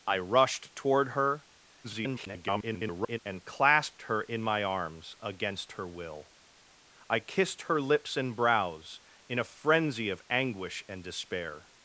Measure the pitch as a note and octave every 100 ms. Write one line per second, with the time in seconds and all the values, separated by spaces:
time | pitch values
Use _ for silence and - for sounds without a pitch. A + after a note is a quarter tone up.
0 | - G2 F2+ B2 B2+ - - - C#3 C3+
1 | C3+ C3+ C#3 D3+ - - - - A2+ G#2
2 | B2+ B2+ F#2+ F#2 F2+ G2+ A2+ G#2 G#2+ F2
3 | G#2+ A#2 G#2 F#2+ - - C#3 D3+ C#3+ -
4 | - G#2+ - A#2 A2 G#2 G2+ F#2+ E2 D#2+
5 | - - G#2+ G2 G#2 G2 - - F#2 F2
6 | E2+ D2+ D2+ - - - - - - -
7 | - A2+ - - F3+ - - D#3+ C3+ D3+
8 | - D3 C3 A2+ A#2+ A2+ F2+ D#2 D#2+ -
9 | - - - B2 A#2 - D3 E3 D#3 A#2
10 | G#2+ F#2 - B2 C3 G2 F#2 - - F#2+
11 | F2+ - - F#2 E2+ D2+ - -